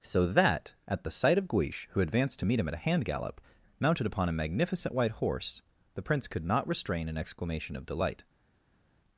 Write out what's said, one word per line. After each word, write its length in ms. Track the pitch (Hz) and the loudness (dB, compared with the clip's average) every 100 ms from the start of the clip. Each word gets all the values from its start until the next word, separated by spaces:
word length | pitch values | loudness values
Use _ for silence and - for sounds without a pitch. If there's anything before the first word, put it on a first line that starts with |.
So 240 | - 92 | 0 2
that, 480 | 87 123 180 80 - _ - | 4 4 4 0 -6 _ -6
at 160 | 95 | -4
the 80 | - | -2
sight 260 | - 135 185 | 2 4 4
of 100 | 185 | 2
Guiche, 400 | 104 71 - - | 2 2 -4 -4
who 100 | 101 | 0
advanced 380 | 85 110 139 - | 2 2 0 0
to 60 | |
meet 160 | 92 120 | 2 2
him 80 | 80 | 0
at 60 | |
a 100 | 76 | -2
hand 200 | - 175 | 0 0
gallop, 380 | 113 71 55 - - _ _ _ | 0 -4 -6 -10 -20 _ _ _
mounted 260 | 143 170 110 | 0 2 0
upon 240 | - 87 | 0 0
a 40 | |
magnificent 640 | 80 78 95 175 185 - | 0 0 0 0 0 -2
white 180 | 127 117 | 0 0
horse, 500 | 113 110 67 - - _ _ _ - | 0 -2 -2 -4 -8 _ _ _ -10
the 60 | |
prince 260 | - 147 - | -2 -2 -2
could 180 | - 80 | -4 0
not 220 | 120 - | 0 0
restrain 400 | 170 - 85 80 | -4 -2 -2 -2
an 100 | 80 | -4
exclamation 580 | 78 - 87 80 - 69 | -6 -6 -4 -4 -4 -10
of 100 | 73 | -6
delight. 380 | 82 90 - - _ _ _ _ _ _ _ _ | -2 -2 -4 -18 _ _ _ _ _ _ _ _